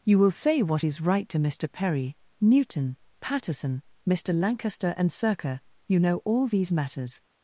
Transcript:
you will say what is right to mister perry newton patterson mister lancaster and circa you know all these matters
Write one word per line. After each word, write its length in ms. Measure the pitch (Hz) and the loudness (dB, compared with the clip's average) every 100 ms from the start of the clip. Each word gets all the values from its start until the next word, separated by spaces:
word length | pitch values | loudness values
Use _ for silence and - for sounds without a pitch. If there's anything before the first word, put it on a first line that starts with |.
you 140 | - 202 | 4 6
will 140 | 196 | 6
say 320 | 180 302 311 | 4 2 2
what 200 | 170 156 | 2 0
is 200 | 156 147 | 0 -2
right 260 | 165 196 - | -2 -2 -2
to 100 | 156 | 0
mister 300 | 147 - 151 | 0 -2 -6
perry 480 | - 190 147 131 - _ _ | -4 -2 -2 -4 -10 _ _
newton 560 | 208 269 269 147 135 127 - _ | 4 4 2 -2 -4 -6 -18 _
patterson 640 | - 277 - 147 139 131 - _ - | -6 -4 -4 -4 -4 -6 -10 _ -2
mister 260 | 180 - | -2 0
lancaster 640 | 165 190 240 220 - 180 170 | 0 0 -2 -6 -4 -4 0
and 160 | 180 | 0
circa 480 | - 220 202 139 131 - _ - | 2 0 -2 -4 -8 -12 _ -2
you 120 | 185 | 2
know 220 | 175 175 | 2 0
all 220 | - 233 262 | -2 -2 0
these 260 | 196 185 | 0 0
matters 480 | 165 139 - 127 - _ _ | -2 -2 -6 -8 -10 _ _